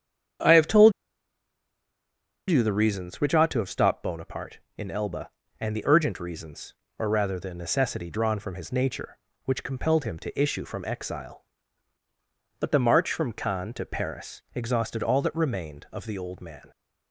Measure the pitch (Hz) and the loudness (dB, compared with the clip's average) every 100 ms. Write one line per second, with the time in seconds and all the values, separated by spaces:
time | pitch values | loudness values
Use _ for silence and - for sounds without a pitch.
0 | _ _ _ _ 151 165 160 214 220 - | _ _ _ _ 6 6 8 8 8 8
1 | _ _ _ _ _ _ _ _ _ _ | _ _ _ _ _ _ _ _ _ _
2 | _ _ _ _ - 156 110 101 110 98 | _ _ _ _ 2 4 4 4 2 0
3 | 90 - 143 160 160 123 98 - 104 - | -8 -4 2 4 4 0 -4 2 2 2
4 | 95 82 85 90 90 - _ - 101 95 | -4 -4 -8 -10 -10 -16 _ -10 -6 -4
5 | 104 82 - _ _ _ 110 107 - 160 | -4 -4 -10 _ _ _ -4 -2 2 2
6 | 147 95 87 80 80 76 - _ _ - | 2 -4 -8 -8 -10 -14 -18 _ _ -6
7 | 110 107 101 92 92 87 85 - 131 - | 0 0 0 -2 -6 -8 -4 -2 -2 -4
8 | 85 104 113 104 101 90 80 127 131 - | -6 -2 0 0 -4 -8 -4 -2 -2 -2
9 | - - _ _ - 131 - 131 156 160 | -12 -14 _ _ -4 -4 -4 -2 2 2
10 | 120 82 - - 143 - - 101 92 120 | 0 -6 -6 -2 -2 -2 -6 -6 -6 -6
11 | - 71 65 - _ _ _ _ _ _ | -6 -8 -10 -18 _ _ _ _ _ _
12 | _ _ _ _ _ _ - 143 120 147 | _ _ _ _ _ _ 0 2 4 4
13 | 175 - 135 - 110 92 98 - - - | 2 -4 -4 -2 -4 -4 -6 -6 -6 -4
14 | 82 62 - - _ - 113 120 110 113 | -4 -6 -14 -18 _ -8 -2 -2 0 -4
15 | 104 135 147 160 151 101 78 73 - 104 | 0 0 0 -2 -2 -2 -6 -12 -12 -10
16 | 110 98 90 90 87 76 - _ _ _ | -6 -6 -6 -8 -12 -14 -20 _ _ _
17 | _ | _